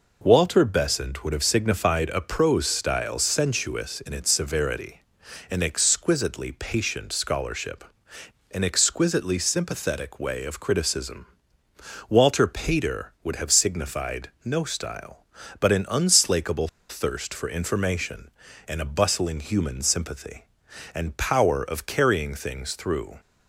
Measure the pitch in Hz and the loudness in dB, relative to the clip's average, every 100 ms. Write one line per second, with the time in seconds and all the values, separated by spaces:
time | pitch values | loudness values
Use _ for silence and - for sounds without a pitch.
0 | _ _ 92 127 180 190 131 87 71 - | _ _ 6 6 8 4 4 2 0 -2
1 | 65 67 - 73 - 113 110 98 85 82 | -4 -6 -4 -2 2 2 2 2 2 2
2 | 80 92 - - 160 107 - - - 65 | 0 -2 -6 2 4 4 0 -2 -2 -2
3 | - - - - 147 - - 58 - - | -4 -2 0 2 0 0 -4 -6 -8 -10
4 | - 69 62 - 73 78 71 60 - - | -8 -4 0 0 2 0 0 -4 -10 -18
5 | _ _ - - - 92 82 - - - | _ _ -20 -20 -6 -2 -2 2 2 4
6 | - 156 101 - 65 67 - 113 - - | 2 2 0 -4 -10 -8 -4 -2 -2 -6
7 | 52 - - 71 62 55 - - - _ | -6 -6 -2 -2 -2 -6 -8 -10 -18 _
8 | _ - - _ _ 95 95 - - - | _ -20 -20 _ _ -2 0 4 2 4
9 | 170 - 92 90 - - 175 127 - 71 | 2 2 0 0 0 0 -2 -2 -4 -4
10 | 69 - 69 64 65 - - 85 73 - | -8 -6 -6 -4 -6 -6 0 2 2 -2
11 | 69 - - _ _ _ _ _ - - | -6 -12 -18 _ _ _ _ _ -18 -18
12 | - 110 135 - 107 - - 160 90 57 | 4 6 8 6 2 0 -2 0 0 -4
13 | - _ 80 76 78 - 101 87 73 - | -10 _ -8 -6 2 4 4 -2 -4 -4
14 | 65 64 62 _ 120 151 151 - - - | -6 -8 -12 _ -4 -2 -2 -6 -8 -10
15 | - - _ - - - - 98 82 120 | -14 -20 _ -20 -18 0 4 4 2 0
16 | 180 - - 87 78 80 78 _ _ - | 4 4 6 2 2 -2 -2 _ _ -4
17 | 73 65 - - 64 80 87 104 90 87 | -4 -2 -8 -8 -6 -4 -2 0 0 -2
18 | - - - _ - - - 80 73 76 | -4 -10 -16 _ -20 -20 -8 -6 -4 2
19 | 101 - 87 76 71 104 76 64 67 - | 2 2 -2 -4 0 0 0 -2 -2 -2
20 | 82 - - - _ _ _ - - 82 | -4 -10 -14 -16 _ _ _ -20 -10 -6
21 | 82 - - 131 98 69 - - - - | -6 -4 0 4 4 4 -2 -8 -4 2
22 | 135 92 73 69 - 65 64 - - 76 | 4 2 -2 -6 -8 -8 -10 -8 -4 -4
23 | 55 - _ _ | -4 -16 _ _